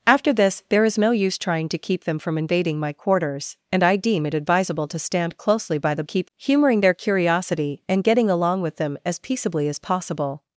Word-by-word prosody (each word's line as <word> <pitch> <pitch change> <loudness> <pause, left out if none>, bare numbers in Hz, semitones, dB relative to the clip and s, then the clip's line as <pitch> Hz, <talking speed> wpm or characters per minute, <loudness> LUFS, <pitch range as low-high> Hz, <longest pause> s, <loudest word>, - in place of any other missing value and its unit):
After 275 +4 +6
this 200 -4 +2
there 215 0 +5
is 220 0 0
no 215 +2 +4
use 195 -5 +1
trying 165 -4 -2
to 170 - -3
keep 185 +3 -4
them 165 -2 -2
from 160 +1 -4
invading 160 0 0
my 150 -1 -3
quarters, 145 -3 -2
and 185 -1 +2
I 180 +3 +5
deem 200 -6 0
it 150 - -4
advisable 165 0 0
to 165 +2 -7
stand 170 +1 -2
closely 210 -7 0
by 150 +1 0
the 155 +1 -4
keep, 180 +4 -4
humoring 275 -5 +3
their 185 -2 +5
curiosity 175 -6 -1
and 190 0 0
getting 225 -2 +4
along 175 +1 +1
with 160 -1 -5
them 145 -3 -3
as 175 -1 -3
peaceably 175 - -3
as 145 - -5
possible. 155 -7 -4
175 Hz, 210 wpm, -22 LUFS, 155-195 Hz, -, After